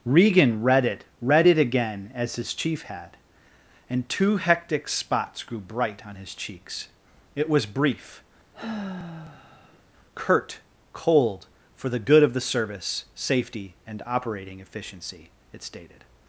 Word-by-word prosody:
Regan 145 - +6
read 130 +1 +5
it 120 - -2 0.2
read 150 +7 +6
it 175 -2 +8
again, 115 -7 0
as 120 -1 -4
his 120 - -5
chief 160 -2 -3
had - - -13 0.7
and 125 0 -3
two 200 +7 +2
hectic 170 -3 +1
spots - - -2
grew 115 -2 -9
bright 105 +1 -5
on 105 - -13
his 95 -1 -13
cheeks. - - -9 0.5
It 150 +2 -2
was 145 -7 +3
brief, 130 +5 -3 1.9
curt, - - 0 0.3
cold 145 - +2 0.3
for 130 - -6
the 125 -1 -2
good 150 +7 +7
of 145 -5 +5
the 130 - -2
service, 110 -7 -3
safety, 110 -8 -3
and 110 -2 -11
operating 110 -6 -5
efficiency, 95 -3 -12 0.2
it - - -16
stated. - - -15
125 Hz, 135 wpm, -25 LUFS, 110-150 Hz, 1.9 s, it